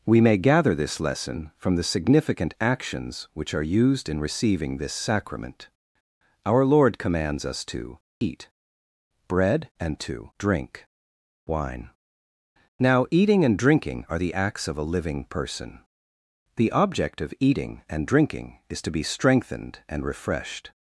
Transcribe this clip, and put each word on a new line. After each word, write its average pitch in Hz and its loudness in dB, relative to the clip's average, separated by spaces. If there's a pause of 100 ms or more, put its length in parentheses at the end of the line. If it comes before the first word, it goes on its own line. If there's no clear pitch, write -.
We 113 6
may 110 6
gather 131 4
this 73 -2
lesson 76 -6
from 92 0
the 85 0
significant 101 0
actions 67 -6
which 78 -8
are 78 -2
used 117 0
in 78 -4
receiving 76 -2
this 69 -8
sacrament. - -6 (720)
Our 127 2
Lord 135 4
commands 78 -2
us 65 -6
to" 60 -10 (200)
eat" - -6 (760)
bread 95 2 (100)
and 78 -4
to" 57 -10
drink" 87 -2 (580)
wine. 67 -6 (880)
Now 127 4
eating 190 6
and 113 4
drinking 90 2
are 82 -4
the 85 -2
acts 95 -4
of 73 -6
a 76 -4
living 78 -4
person. 62 -10 (720)
The 113 2
object 147 0
of 76 -6
eating 73 0
and 76 -2
drinking 67 0 (100)
is - -10
to 87 -4
be 78 -4
strengthened 85 0 (100)
and 73 -6
refreshed. - -8 (220)